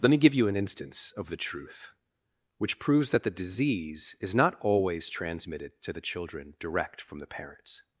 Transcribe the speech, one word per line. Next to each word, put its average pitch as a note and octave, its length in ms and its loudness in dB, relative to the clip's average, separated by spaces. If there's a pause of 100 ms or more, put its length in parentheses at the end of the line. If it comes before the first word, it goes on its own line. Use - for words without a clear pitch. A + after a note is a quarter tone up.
Let B2 80 6
me D3 80 8
give C#3+ 160 8
you B2 140 4
an G2+ 80 0
instance F#2+ 600 -4
of F2 140 -8
the E2 80 -6
truth, - 540 -8 (640)
which - 220 -2
proves D3 320 4
that B2 100 4
the - 80 -2
disease F2+ 920 -2
is F#2+ 140 -6
not C#3+ 260 4
always F#2+ 500 2
transmitted E2 640 -6 (100)
to F2+ 100 -6
the D#2+ 80 -10
children D#2 580 -8
direct E2 400 -2
from - 200 -14
the D2 80 -12
parents. - 560 -14 (160)